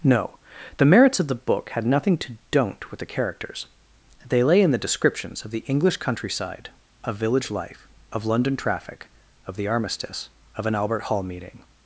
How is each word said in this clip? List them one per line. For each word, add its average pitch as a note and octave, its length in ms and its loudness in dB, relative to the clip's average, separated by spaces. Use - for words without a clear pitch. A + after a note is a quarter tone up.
No, A#2+ 340 2
the C#3 80 6
merits A#3+ 340 8
of D#3 80 0
the C3 80 -2
book A2 360 -2
had A2 140 -4
nothing D3 340 2
to A#2 180 -10
don't B2 400 0
with - 100 -14
the G#2+ 60 -8
characters, - 640 -6
they B2 160 2
lay E3+ 180 6
in E3+ 100 4
the B2 60 2
descriptions - 680 -2
of A2 80 -12
the A2+ 160 -8
English D3 300 2
countryside, F#2+ 720 -6
of A2 140 -6
village A2+ 340 -2
life, - 360 -8
of G#2+ 140 -6
London B2 300 2
traffic, - 520 -4
of F#2 100 -10
the G2+ 120 -4
Armistice, - 600 -4
of G#2+ 100 -6
an A2 100 0
Albert G#2+ 280 -2
Hall G2+ 200 -2
meeting. F2+ 400 -12